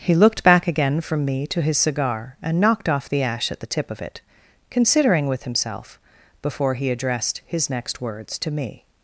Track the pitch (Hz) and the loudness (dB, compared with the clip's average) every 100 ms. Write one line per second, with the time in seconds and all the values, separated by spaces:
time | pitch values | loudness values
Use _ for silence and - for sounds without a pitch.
0 | - 165 214 - 185 175 175 151 139 151 | 2 6 6 6 6 6 4 0 2 0
1 | - 156 139 135 143 175 147 147 156 143 | -2 -2 0 -2 -2 -2 0 0 0 0
2 | 131 110 120 - 160 165 208 220 - 139 | -2 -2 -8 -8 -2 2 2 2 0 -2
3 | - 143 127 113 - - 113 - - 107 | 0 0 0 -2 -6 -6 -6 -4 -4 -8
4 | 87 - _ _ _ _ _ 247 233 302 | -10 -12 _ _ _ _ _ 0 2 4
5 | 277 165 143 131 - 117 117 104 - - | 4 2 0 -4 -4 -4 -4 -8 -12 -20
6 | _ _ _ _ 147 - 135 127 135 123 | _ _ _ _ -8 -2 -2 0 -2 -2
7 | 131 120 - - _ 170 156 127 - - | -2 -2 -4 -8 _ -4 -2 -4 -6 -8
8 | 120 107 107 - 156 151 123 - _ _ | -6 -8 -10 -6 -4 -4 -6 -8 _ _